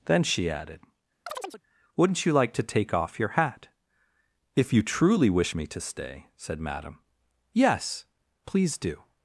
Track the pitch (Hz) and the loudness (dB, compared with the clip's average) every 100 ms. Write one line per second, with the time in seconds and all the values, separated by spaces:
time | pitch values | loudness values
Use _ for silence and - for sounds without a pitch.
0 | - 170 - - 87 76 78 80 _ _ | 2 2 2 0 -2 -4 -10 -16 _ _
1 | _ _ - - 403 - _ _ _ - | _ _ -14 -12 -12 -14 _ _ _ 0
2 | 180 180 175 143 123 - 110 110 104 85 | 2 2 2 4 2 0 0 0 0 -2
3 | 82 - 107 - 151 - - _ _ _ | -2 -4 -2 0 0 -4 -20 _ _ _
4 | _ _ _ _ _ - 127 113 104 - | _ _ _ _ _ 0 4 4 2 2
5 | 175 220 120 90 85 82 73 - - - | 4 6 4 4 0 -2 -8 -10 -10 -10
6 | 65 69 - _ - 78 78 71 76 73 | -12 -14 -20 _ -10 -8 -6 -8 -10 -16
7 | _ _ _ _ _ 220 254 120 - - | _ _ _ _ _ 2 2 2 -6 -12
8 | _ _ _ _ - 196 180 - 87 - | _ _ _ _ -4 0 0 -2 -6 -8
9 | _ _ | _ _